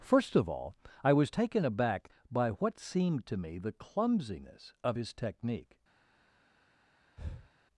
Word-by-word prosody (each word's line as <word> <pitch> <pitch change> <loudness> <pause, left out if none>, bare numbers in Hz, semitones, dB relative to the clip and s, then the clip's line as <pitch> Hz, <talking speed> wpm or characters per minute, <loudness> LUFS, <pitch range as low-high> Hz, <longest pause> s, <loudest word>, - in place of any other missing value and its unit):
First 265 +1 +4
of - - +6
all - - -6 0.3
I 135 - +7
was 145 -1 +6
taken 220 -1 +1
aback 115 0 0 0.2
by 120 -1 +2
what 210 - -1
seemed 175 - 0
to 110 - -4
me 85 -1 -7
the 110 +4 -5
clumsiness 200 - -2
of 125 - 0
his 120 -2 -6
technique. 115 0 -6
125 Hz, 130 wpm, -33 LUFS, -, 0.3 s, I